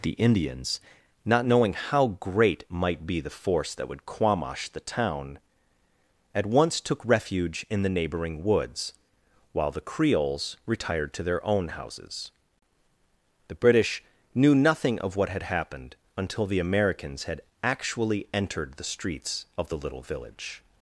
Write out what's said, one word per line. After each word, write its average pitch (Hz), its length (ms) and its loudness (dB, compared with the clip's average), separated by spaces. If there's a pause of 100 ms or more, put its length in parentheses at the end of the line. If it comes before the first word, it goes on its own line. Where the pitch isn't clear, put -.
The 85 100 -2
Indians, 78 680 0 (460)
not 120 200 4
knowing 120 280 6
how 131 440 0
great 98 520 2
might 87 360 -2
be 85 140 -2
the 69 100 -8
force - 440 -2
that 67 140 -8
would 69 180 -12
quamash 85 640 -2
the 78 100 -12
town, 71 600 -4 (960)
at 101 120 0
once 147 340 4
took - 240 -4
refuge 95 680 0
in 101 120 0
the 98 80 2
neighboring 82 520 -2
woods, 85 520 0 (600)
while 73 180 0
the - 80 -8
Creoles 80 760 0 (100)
retired 82 480 -2
to 87 100 -8
their 87 200 0
own 95 260 0
houses. 58 600 -12 (1200)
The - 80 -10
British 117 480 4 (300)
knew 143 200 6
nothing 139 460 4
of 95 160 -4
what 98 140 2
had 90 140 -6
happened 69 520 -6 (200)
until 98 300 -2
the 95 140 0
Americans 90 640 0
had 80 180 -8 (220)
actually 113 680 -2
entered 87 440 -4
the - 80 -12
streets - 640 -6 (120)
of 82 100 -4
the 80 100 -4
little 65 240 -8
village. 60 600 -10 (200)